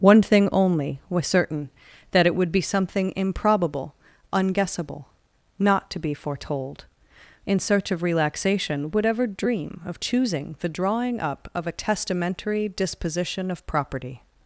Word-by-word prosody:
One 205 +2 +10
thing 200 -1 +6
only 170 -8 +2
was 175 -5 0
certain, 155 -6 +1 0.4
that 180 -2 +7
it 175 +1 +4
would 180 -3 +1
be 195 - +4
something 190 0 0
improbable, 185 -7 +1 0.4
unguessable, 185 -7 -1 0.5
not 200 -1 +3
to 185 - -5
be 155 -3 -3
foretold. 140 -1 -7 0.6
In 195 -1 +2
search 200 +1 +1
of 175 -2 -2
relaxation, 160 -2 0
would 215 0 +1
ever 225 +3 +2
dream 210 -1 -3
of 175 -2 -9
choosing 170 - -1
the 175 - -2
drawing 220 +8 -1
up 145 -3 -5
of 175 -1 -3
a 170 - -3
testamentary 200 +2 -2
disposition 185 -1 -3
of 180 - -8
property? 135 -4 -4
185 Hz, 140 wpm, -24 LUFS, 155-200 Hz, 0.6 s, One